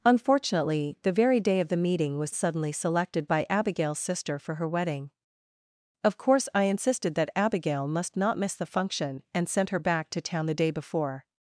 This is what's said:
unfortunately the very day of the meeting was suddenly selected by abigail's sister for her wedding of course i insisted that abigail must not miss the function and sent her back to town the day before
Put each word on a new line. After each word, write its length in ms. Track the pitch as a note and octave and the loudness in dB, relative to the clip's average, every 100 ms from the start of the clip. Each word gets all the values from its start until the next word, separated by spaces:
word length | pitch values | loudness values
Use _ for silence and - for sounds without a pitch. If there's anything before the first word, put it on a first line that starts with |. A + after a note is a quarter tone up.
unfortunately 920 | A#3 B3 - C#4 - F3 D3 D#3 D3 - | 6 4 4 2 2 0 2 0 -2 -2
the 80 | G3 | 0
very 280 | F3+ B3 B3+ | 2 4 4
day 200 | G3+ F#3+ | 4 2
of 80 | E3 | 2
the 100 | F3 | 0
meeting 400 | F3 F3+ D3 C#3+ | 2 2 0 -2
was 140 | D3+ | -4
suddenly 420 | - F3 D#3+ D3+ | -2 -2 0 -4
selected 540 | D3 F3 E3+ F3+ E3 D3 | -2 0 0 0 -4 0
by 200 | D#3+ - | -2 2
abigail's 480 | G3+ G#3+ F3 D#3 D3+ | 0 0 -2 -2 -2
sister 400 | - F3+ - C#3+ | -4 -6 -4 -6
for 180 | - D#3 | -6 -6
her 120 | D#3+ | -2
wedding 420 | E3+ F3 C#3 C#3 _ _ _ _ _ _ _ _ _ | -2 -2 -4 -10 _ _ _ _ _ _ _ _ _
of 140 | G#3+ - | 0 0
course 300 | - C4+ - | 2 2 2
i 100 | G3+ | 0
insisted 520 | G3 G3 - B3+ F3 D#3 | 2 2 0 0 -2 0
that 140 | D#3 | -2
abigail 540 | F3+ G#3+ G3 D#3 C#3+ C#3 | 0 0 0 0 -2 -2
must 280 | D#3+ F3+ F#3+ | -2 -2 0
not 220 | G3+ G3 | 0 0
miss 160 | G3 | -4
the 120 | - E3+ | -4 -4
function 580 | - F#3+ - D3 C3+ _ | -2 -2 -4 -4 -6 _
and 140 | F3 E3 | -4 0
sent 220 | - F#3+ | 0 0
her 100 | F#3 | 0
back 300 | E3+ E3 D#3 | 0 -2 -2
to 120 | - | -8
town 240 | - E3+ D#3+ | -4 -4 -2
the 80 | |
day 160 | D#3 D#3+ | 0 0
before 560 | D#3 - E3 C#3+ C3 _ _ | 0 -4 -2 -2 -6 _ _